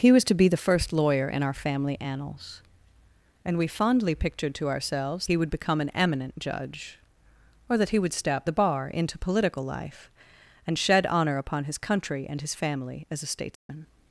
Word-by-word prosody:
He 245 +1 +10
was 255 -2 +9
to 215 - +4
be 185 -1 +7
the 175 -2 +3
first 180 0 +2
lawyer 145 -4 +3
in 140 - -1
our 135 0 -1
family 140 -1 -2
annals; 135 -10 -9 0.8
and 180 -1 -1
we 170 -1 +1
fondly 215 -2 +2
pictured 150 -2 -3
to 150 - -2
ourselves 140 +5 -3
he 175 -2 +3
would 165 -1 0
become 160 0 -1
an 145 -1 -3
eminent 145 -8 0
judge, - - -8 0.7
or 240 - +3
that 205 -3 +2
he 220 - +4
would 175 -6 0
step 145 0 -1
the 170 - -2
bar 160 -10 +2
into 165 +1 -3
political 185 -8 0
life, 135 - -9 0.6
and 165 -2 -1
shed 190 0 +6
honor 160 -6 +2
upon 145 +1 -4
his 150 -1 -4
country 155 -10 -2
and 145 0 -7
his 150 - -4
family 145 -1 -5
as 155 - -5
a 150 - -8
statesman. 150 +2 -8
155 Hz, 190 wpm, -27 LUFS, 140-180 Hz, 0.8 s, He